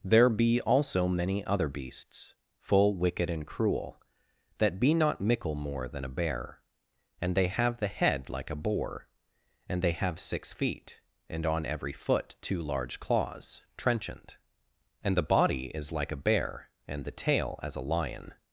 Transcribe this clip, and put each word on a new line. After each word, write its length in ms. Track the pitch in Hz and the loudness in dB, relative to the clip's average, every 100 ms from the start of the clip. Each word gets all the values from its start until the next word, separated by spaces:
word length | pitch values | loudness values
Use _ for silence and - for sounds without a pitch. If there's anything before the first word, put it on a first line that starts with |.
There 260 | 95 110 123 | 6 6 6
be 320 | 107 117 117 | 6 4 4
also 460 | 110 127 147 92 90 | 4 2 4 2 2
many 380 | 90 90 98 | 2 0 -2
other 220 | - 98 78 | 0 0 0
beasts, 680 | 73 65 - - - - _ _ _ | -2 -4 -6 -6 -8 -10 _ _ _
full 380 | - 98 101 95 | 2 4 6 4
wicked 320 | 87 - 85 | 0 2 -2
and 160 | 82 | -2
cruel, 560 | 76 - 110 69 - - _ _ _ _ _ - | -6 0 0 0 -4 -12 _ _ _ _ _ 0
that 220 | 107 92 | 0 4
be 160 | 127 | 4
not 260 | 165 151 - | 4 2 2
mickle 320 | 101 117 82 | 0 2 0
more 340 | 73 73 69 62 | -2 -2 -4 -4
than 160 | 69 | -6
a 60 | 67 | -6
bear, 520 | 65 85 60 - - _ _ _ _ _ _ | -2 -2 -2 -6 -14 _ _ _ _ _ _
and 140 | 92 | 0
they 120 | 92 92 | 2 0
have 300 | - 120 117 | 0 -2 -2
the 100 | 98 | -6
head 400 | - 175 69 65 | 0 0 0 -4
like 220 | 65 - | -8 -6
a 60 | |
boar, 520 | 76 107 95 65 - - _ _ _ _ _ - | -4 -2 -2 -2 -8 -14 _ _ _ _ _ -6
and 140 | 90 | 0
they 80 | 87 | 0
have 280 | 82 95 80 | 0 -2 0
six 340 | - 85 - | -2 -2 -4
feet, 480 | - 139 - - - _ _ _ | -4 -4 -4 -12 -18 _ _ _
and 160 | 82 | -2
on 220 | 80 80 67 | 0 0 -2
every 260 | 78 71 | -4 -6
foot 420 | - - 117 - - | -8 0 0 -2 -10
two 220 | - 92 | -4 -2
large 360 | 76 67 64 - | -2 -2 -4 -8
claws, 600 | - 117 71 - - - _ - | -2 0 0 -6 -8 -8 _ -2
trenchant; 600 | 123 117 - 64 - - _ _ _ _ _ _ | -2 0 -4 -10 -16 -20 _ _ _ _ _ _
and 140 | 101 90 | 0 0
the 60 | |
body 420 | 78 104 170 67 65 | 4 4 4 0 -4
is 160 | 78 73 | -4 -4
like 220 | 78 73 | -2 -4
a 100 | 71 | -2
bear, 460 | 110 107 52 - - _ - | 0 0 0 -8 -16 _ -8
and 160 | 71 | -6
the 80 | 69 | -6
tail 480 | - - 131 62 50 | -4 0 0 -2 -6
as 140 | 73 | -6
a 60 | 69 | -6
lion. 520 | 67 82 71 55 50 - _ | -2 -2 -2 -6 -14 -18 _